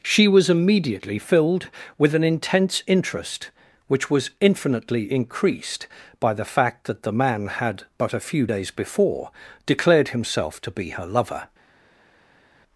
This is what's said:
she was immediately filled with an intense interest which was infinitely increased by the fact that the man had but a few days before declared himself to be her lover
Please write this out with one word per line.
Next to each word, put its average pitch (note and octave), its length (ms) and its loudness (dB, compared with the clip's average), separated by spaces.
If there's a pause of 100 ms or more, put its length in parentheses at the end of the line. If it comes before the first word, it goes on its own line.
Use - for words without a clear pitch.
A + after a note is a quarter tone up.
she - 240 4
was F#3+ 220 6
immediately E3+ 680 0
filled E3+ 500 2 (280)
with D3+ 180 4
an D#3+ 80 2
intense E3 640 0
interest - 640 -2 (360)
which C3+ 220 -2
was C#3+ 300 0
infinitely B2 720 0
increased - 720 -4 (340)
by A2+ 140 2
the G#2 120 -6
fact - 420 0
that G#2+ 160 -6
the G#2 100 -4
man A2+ 340 0
had G#2+ 360 -6 (140)
but A2+ 160 -2
a A2+ 60 -4
few C3+ 280 -2
days G2+ 260 -4
before G2 600 -2 (340)
declared D3+ 440 4
himself A2 520 -4
to - 100 -10
be F2+ 200 -8
her F2+ 160 -10
lover G2 420 -4 (1300)